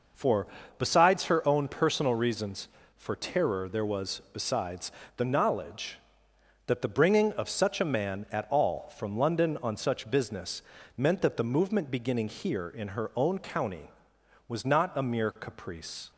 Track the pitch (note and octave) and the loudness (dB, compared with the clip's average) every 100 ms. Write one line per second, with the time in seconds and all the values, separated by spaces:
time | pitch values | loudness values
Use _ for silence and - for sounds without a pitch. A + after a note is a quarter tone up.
0 | _ - C3+ G#2+ F#2 - - - B2+ F3 | _ -2 2 2 0 -12 -20 -6 2 6
1 | F3 F#3+ - E3 D3 D3 C#3 - D#3+ - | 6 6 2 2 4 2 0 2 2 2
2 | C#3+ A#2 A#2+ G#2+ G#2 G2 - - - _ | 0 2 0 0 -6 -6 -14 -18 -20 _
3 | - G#2 - F3+ D#3 F#2+ F#2 G#2+ G#2 G2+ | -8 -6 -2 0 0 0 -2 -2 -2 -2
4 | F#2+ - - G#2+ - B2 F2+ F2+ - - | -4 -8 -10 -8 -4 -2 -4 -8 -12 -14
5 | - - B2 C#3 G#3 G#2+ D2+ G#2 - - | -18 -4 0 2 2 -2 -6 -10 -12 -12
6 | _ _ _ _ _ _ - B2 B2 A2 | _ _ _ _ _ _ -2 0 0 4
7 | E3+ G#3+ G#3+ - G#2+ - F#3+ - E3+ A#2 | 6 6 4 0 -4 0 0 2 0 0
8 | G2+ G2 G#2 G#2+ - C#3+ G#2+ D#2 - - | 0 -4 -4 -6 0 2 2 -2 -10 -8
9 | G#2+ G#2 D3+ E3 E3 D3 A#2+ G#2 D3 B2+ | -6 0 0 2 0 0 -4 -2 -2 -2
10 | G#2+ C#3 A#2+ F#2+ D#2+ - - - - - | 0 0 0 -6 -8 -12 -14 -20 -16 0
11 | C#3 F#3+ D#3 - A#2 C#3 F#3 G#3+ C#3+ B2+ | 2 4 0 0 0 0 2 0 -2 -4
12 | A#2 A#2+ G#2+ - G3 G#2+ F2 A#2+ G2+ G2+ | -2 -2 -2 -4 -4 -4 -6 -8 -6 -4
13 | A2 - D3+ F#3+ - E3+ A#2+ E2+ C#2 - | -4 0 0 0 -6 -4 -4 -6 -14 -20
14 | _ _ _ _ - A#2 C3 D3 F3 D3 | _ _ _ _ -8 -6 2 4 4 -2
15 | C3 A#2 A2 - - - - E2 - - | -2 0 0 -2 -12 -10 -12 -10 -12 -14
16 | - | -14